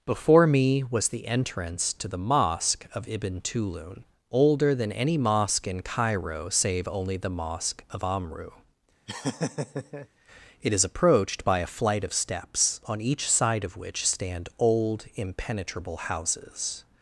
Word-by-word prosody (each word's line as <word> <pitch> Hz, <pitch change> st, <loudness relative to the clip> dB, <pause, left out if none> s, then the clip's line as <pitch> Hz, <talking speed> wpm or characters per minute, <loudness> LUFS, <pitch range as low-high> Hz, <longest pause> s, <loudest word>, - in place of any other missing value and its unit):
Before 165 Hz, +1 st, +7 dB
me 135 Hz, -2 st, +4 dB
was 120 Hz, -5 st, +1 dB
the 120 Hz, 0 st, -9 dB
entrance 95 Hz, -8 st, -1 dB
to -, -, -8 dB
the 90 Hz, -, -8 dB
mosque 90 Hz, -, +2 dB
of -, -, -7 dB
Ibn 100 Hz, -4 st, -6 dB
Tulun, 95 Hz, -5 st, -6 dB, 0.3 s
older 145 Hz, +3 st, +5 dB
than 115 Hz, -5 st, -2 dB
any 130 Hz, +10 st, 0 dB
mosque 105 Hz, -8 st, +2 dB
in 90 Hz, -2 st, -6 dB
Cairo 90 Hz, -8 st, -3 dB
save 90 Hz, -2 st, +2 dB
only 95 Hz, -1 st, -4 dB
the 95 Hz, +2 st, -5 dB
mosque 80 Hz, -2 st, -4 dB
of -, -, -10 dB
Amru. 90 Hz, -3 st, -5 dB, 2.1 s
It -, -, 0 dB
is 95 Hz, -1 st, +6 dB
approached 100 Hz, -, +3 dB
by 95 Hz, -2 st, +3 dB
a 85 Hz, -, -4 dB
flight 105 Hz, -2 st, -1 dB
of -, -, -6 dB
steps, -, -, +1 dB
on 110 Hz, -, -4 dB
each 140 Hz, +6 st, -1 dB
side 115 Hz, -2 st, +4 dB
of -, -, -8 dB
which -, -, -6 dB
stand 90 Hz, -3 st, -1 dB
old, 110 Hz, -2 st, +2 dB
impenetrable 95 Hz, +1 st, -7 dB
houses. -, -, -4 dB
105 Hz, 140 wpm, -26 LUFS, 90-120 Hz, 2.1 s, Before